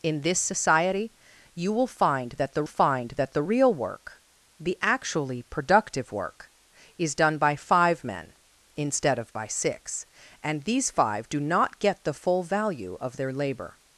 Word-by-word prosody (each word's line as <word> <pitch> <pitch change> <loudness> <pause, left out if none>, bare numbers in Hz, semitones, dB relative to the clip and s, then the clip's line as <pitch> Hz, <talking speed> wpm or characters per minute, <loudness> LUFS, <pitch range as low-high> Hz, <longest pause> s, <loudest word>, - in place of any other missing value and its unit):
In 155 -2 -1
this 175 +4 +2
society 190 +4 +2 0.4
you 180 +3 -2
will 250 +4 +2
find 140 - +1
that 140 -1 -3
the 150 - 0
find 135 -8 +1
that 140 -2 -2
the 150 - 0
real 240 - +4
work, - - -9 0.4
the 180 +1 -4
actually 160 - 0
productive 180 - +1
work, - - -8 0.4
is 165 -6 -1
done 155 0 +3
by 145 -1 +3
five 170 -1 +4
men, 95 -9 -10 0.4
instead 145 -3 +1
of 115 - -9
by 110 0 -7
six, - - -3 0.4
and 150 -1 -3
these 255 - +1
five 105 +2 0
do 150 - -3
not 170 +6 +1
get 200 -4 0
the 155 - -1
full 180 +6 0
value 180 - -3
of 130 +1 -7
their 130 -1 -4
labor. 140 0 -5
155 Hz, 165 wpm, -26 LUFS, 135-190 Hz, 0.4 s, real